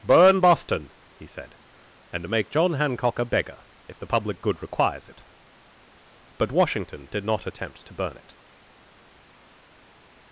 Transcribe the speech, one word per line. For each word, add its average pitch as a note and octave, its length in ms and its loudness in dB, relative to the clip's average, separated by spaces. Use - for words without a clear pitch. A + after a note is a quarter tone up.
"Burn F3 360 6
Boston," D3+ 520 2
he - 140 -16
said," - 300 -16
and F2 160 -8
make G#2+ 220 -2
John E3+ 240 0
Hancock C3 460 -2
a B2 60 0
beggar, F#2+ 400 -4
if - 120 -20
the G2+ 80 -12
public G#2 340 -2
good G2+ 200 0
requires F2 460 -2
it." - 160 -20
But A2 120 0
Washington G2 600 -2
did G#2 120 -4
not G#2 220 0
attempt F2 400 -10
to - 80 -20
burn F2+ 240 -4
it. - 180 -20